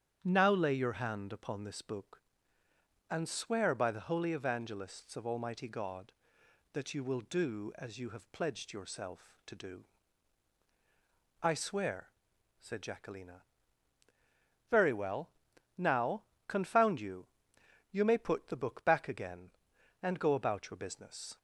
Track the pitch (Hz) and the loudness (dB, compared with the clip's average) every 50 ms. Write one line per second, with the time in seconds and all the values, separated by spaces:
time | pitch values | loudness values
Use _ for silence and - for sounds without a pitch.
0 | _ _ _ _ - 185 185 190 190 202 202 185 165 147 135 131 127 123 113 - | _ _ _ _ 0 4 6 8 8 8 8 6 6 4 4 4 2 0 0 0
1 | 127 113 110 101 101 98 110 - - - 110 101 104 104 - - - - 113 101 | -2 -2 -2 -4 -4 -8 -8 -8 -6 -6 -6 -4 -6 -8 -10 -10 -8 -6 -8 -8
2 | - _ - _ _ _ _ _ _ _ _ _ _ _ _ _ _ _ _ _ | -8 _ -20 _ _ _ _ _ _ _ _ _ _ _ _ _ _ _ _ _
3 | _ _ 165 165 165 - - - - - 233 226 220 180 135 113 123 117 107 110 | _ _ -4 -4 -4 -4 -6 -8 -2 0 2 4 4 4 4 4 2 2 2 -2
4 | 104 - 165 170 170 170 165 143 120 135 120 120 117 113 110 98 95 92 - - | -4 -2 0 0 2 0 -2 0 0 0 0 0 -2 -6 -6 -6 -8 -8 -10 -18
5 | - - - 120 110 117 117 120 120 117 113 - 127 117 110 120 104 92 92 92 | -16 -10 -10 -6 -4 -2 -2 -2 -2 -4 -6 -6 -10 -8 -6 -4 -4 -4 -6 -8
6 | 95 - _ _ _ _ _ _ _ _ _ _ _ _ - 147 127 - - 147 | -12 -16 _ _ _ _ _ _ _ _ _ _ _ _ -8 -8 -6 -4 -6 -4
7 | 127 127 135 123 107 _ - 180 175 135 110 104 101 107 - - 127 120 104 123 | -2 -2 -2 -2 -4 _ -2 0 0 0 -2 -4 -6 -8 -8 -10 -12 -12 -8 -8
8 | 123 113 110 110 - _ - - 180 156 117 - - - - 104 92 - - - | -8 -8 -8 -12 -14 _ -6 -2 -2 -2 -2 -4 -12 -10 -10 -10 -10 -10 -8 -8
9 | 104 92 90 - - - - _ _ - - 98 - 95 90 - - _ _ _ | -8 -8 -8 -12 -16 -20 -20 _ _ -18 -14 -12 -12 -12 -12 -14 -16 _ _ _
10 | _ _ _ _ _ _ _ _ _ _ _ _ _ _ _ _ _ _ _ _ | _ _ _ _ _ _ _ _ _ _ _ _ _ _ _ _ _ _ _ _
11 | _ _ _ _ _ _ _ _ - 165 156 143 - - - 202 196 143 95 92 | _ _ _ _ _ _ _ _ 0 0 0 0 -4 -4 -4 -2 -2 -2 -2 -4
12 | - - _ _ _ _ _ _ _ _ _ _ - - 120 104 - - 98 - | -10 -16 _ _ _ _ _ _ _ _ _ _ -12 -10 -10 -8 -8 -10 -10 -10
13 | - - 101 98 92 90 90 90 _ _ _ _ _ _ _ _ _ _ _ _ | -10 -12 -12 -12 -12 -16 -18 -20 _ _ _ _ _ _ _ _ _ _ _ _
14 | _ _ _ _ _ _ _ _ _ _ _ _ _ _ 240 220 190 151 120 101 | _ _ _ _ _ _ _ _ _ _ _ _ _ _ 4 6 6 6 2 0
15 | 101 95 98 123 170 _ _ _ _ _ _ - _ _ _ - 180 165 135 123 | -2 -2 -2 -4 -6 _ _ _ _ _ _ -20 _ _ _ 0 2 2 4 4
16 | 117 135 185 214 _ _ _ _ _ - - 202 185 - - 226 226 - - 127 | 2 0 -2 -4 _ _ _ _ _ -2 -2 -2 -2 4 6 6 6 6 4 0
17 | 107 98 92 92 90 _ _ _ _ _ _ _ _ - - _ _ _ - 196 | -4 -6 -8 -10 -12 _ _ _ _ _ _ _ _ -20 -20 _ _ _ 0 2
18 | 208 220 233 226 - - 160 - _ - 165 127 139 113 - - _ 175 165 151 | 6 6 6 4 4 0 0 0 _ -8 -4 -2 -2 -4 -4 2 _ 6 6 6
19 | - - 117 - 104 90 90 87 92 92 _ _ _ _ _ _ _ _ _ _ | 4 -8 -6 -6 -6 -8 -8 -12 -16 -20 _ _ _ _ _ _ _ _ _ _
20 | - 185 180 - - 156 143 139 - 120 104 95 - - 107 92 101 92 - - | -2 -2 -2 2 4 4 4 4 2 0 0 0 -4 -10 -8 -8 -8 -8 -8 -12
21 | 101 92 - - - - - _ | -14 -16 -14 -14 -12 -12 -12 _